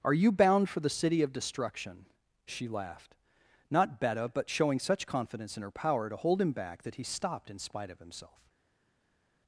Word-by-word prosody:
"Are 135 - +4
you 195 +10 +7
bound 195 -1 +7
for 180 - -3
the 145 -4 0
city 165 +2 +2
of 145 -3 +2
destruction?" - - -6 0.4
she 125 - -7
laughed, 105 -5 -9 0.5
not - - +3
betta, 115 +2 0
but 120 - -3
showing 145 -5 +2
such 190 +9 0
confidence 115 -6 -5
in 110 - -7
her 100 - -9
power 125 -3 -1
to 105 - -8
hold 180 +5 +2
him 165 -7 +2
back 85 -7 -9
that - - -10
he - - -8
stopped - - -4
in 100 - -14
spite 95 +3 -8
of 90 - -19
himself. 85 +1 -16
130 Hz, 190 wpm, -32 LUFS, 105-165 Hz, 0.5 s, you